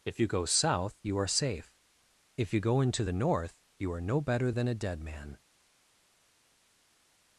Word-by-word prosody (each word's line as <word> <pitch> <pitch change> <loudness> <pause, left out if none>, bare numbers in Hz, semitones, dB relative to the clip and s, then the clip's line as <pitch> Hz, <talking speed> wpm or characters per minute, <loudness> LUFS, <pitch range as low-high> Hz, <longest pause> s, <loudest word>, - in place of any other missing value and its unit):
If - - -7
you 115 - +5
go 95 -4 -1
South 90 +4 +3
you 100 -2 -2
are 100 - 0
safe. - - 0 0.6
If - - -3
you 110 - +4
go 115 +6 +3
into 125 -3 +1
the 90 -3 -2
North 85 -2 0 0.2
you 95 -2 -4
are 85 0 -6
no 125 - 0
better 125 -2 +1
than 120 +1 0
a 115 -3 -3
dead 90 -6 -4
man." 75 -3 -12
100 Hz, 170 wpm, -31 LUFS, 90-120 Hz, 0.6 s, you